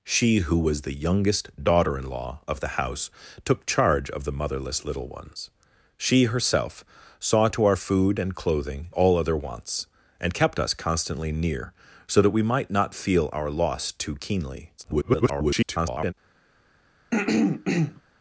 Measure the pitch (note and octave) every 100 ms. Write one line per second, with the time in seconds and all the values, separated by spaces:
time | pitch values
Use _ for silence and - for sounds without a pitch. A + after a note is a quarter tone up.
0 | - - A#2 A2 D#2+ E2+ D#2+ D2 C#2+ C#2
1 | D#2 G2 G2+ G2+ - - D2 F2 E2 C2+
2 | C2 B1 B1 B1+ - D2 D2 - B1+ B1
3 | - - - - - C3 - - A2+ C#2+
4 | C#2 D2+ C#2+ C#2 D2 C2+ C2 C#2 D2 C#2
5 | B1+ - - - - _ _ _ _ _
6 | - C3 A#2+ A#2+ - D2+ A1 - - -
7 | - _ - A2 A2 - G#2 F#2+ - G2
8 | F#2+ G2+ F#2 F#2 F2+ D2+ C#2+ C#2 E2+ -
9 | F#2 F2 D#2+ D#2 C#2 A1+ - - - _
10 | _ _ F2 - D#3 - C#2 - - E2+
11 | - D2 D#2+ D#2 E2 C2+ - _ - -
12 | - - G2 A2 A2 B2+ - G2+ - -
13 | - F2+ D#2 D2+ D2+ D2 E2 C2 - -
14 | - D2 - G2+ C#2 C2+ D#2+ - - D2
15 | - - D2+ D2 D2 C#2+ - E2+ E2 B1+
16 | - - _ _ _ _ _ _ _ _
17 | _ A3 G3 A3 G#3 - - F3 D3 -
18 | _ _